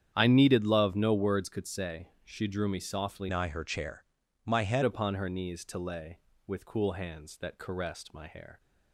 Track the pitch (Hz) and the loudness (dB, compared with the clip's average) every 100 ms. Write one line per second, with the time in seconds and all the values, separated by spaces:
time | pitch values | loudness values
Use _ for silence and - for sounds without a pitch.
0 | _ - 113 127 139 123 107 107 104 98 | _ 4 6 8 8 6 6 4 4 2
1 | 110 107 101 101 92 98 - - 90 82 | 2 2 2 0 -2 -10 -10 -8 -8 -8
2 | 90 _ - - 107 98 104 92 - 98 | -14 _ -20 -4 -4 0 -2 -2 -4 -4
3 | 101 - 95 90 87 78 80 - 76 - | -4 -6 -4 -2 -2 -6 -6 -6 -6 -10
4 | _ _ _ _ - 113 101 127 127 - | _ _ _ _ -2 0 0 0 0 0
5 | 104 98 95 92 90 85 - 95 87 85 | -4 -2 -4 -4 -6 -8 -10 -8 -6 -8
6 | 80 87 _ _ - 95 - 113 101 90 | -10 -18 _ _ -10 -8 -6 -2 -2 -2
7 | 90 78 76 - 87 - - 90 85 82 | -8 -10 -16 -12 -12 -10 -10 -6 -6 -8
8 | - 80 78 - 50 - _ _ _ | -16 -16 -16 -16 -18 -20 _ _ _